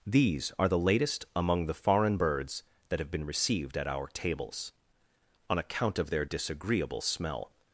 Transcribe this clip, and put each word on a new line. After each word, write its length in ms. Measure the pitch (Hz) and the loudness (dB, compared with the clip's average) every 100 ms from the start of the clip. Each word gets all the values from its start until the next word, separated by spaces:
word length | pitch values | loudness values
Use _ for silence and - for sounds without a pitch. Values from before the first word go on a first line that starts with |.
These 460 | - 127 123 71 - - | 4 4 4 2 -4 0
are 100 | 92 | 2
the 120 | 87 | 4
latest 460 | 90 110 143 - - | 4 2 0 -4 -6
among 300 | 87 87 87 80 | -2 2 2 0
the 60 | |
foreign 440 | 78 - 98 107 | -2 2 4 4
birds 480 | 98 82 69 69 - _ _ _ | 2 2 0 -4 -10 _ _ _
that 100 | 80 | -4
have 120 | 76 | -2
been 140 | 80 | -4
received 520 | 76 - - 101 67 71 | -4 -2 0 0 -2 -4
at 100 | 69 | -4
our 200 | 69 69 | -4 -6
tables, 680 | - 87 73 58 - - _ _ _ _ _ _ _ _ | -4 -2 -2 -4 -8 -12 _ _ _ _ _ _ _ _
on 100 | 90 | 0
account 400 | - - 117 - | 0 -2 0 0
of 120 | 78 | 0
their 160 | 78 | -2
disagreeable 760 | 71 78 - 73 80 113 69 60 | -2 -4 -4 -6 0 0 0 -4
smell. 500 | - - 82 64 50 _ _ | -4 -4 -4 -6 -10 _ _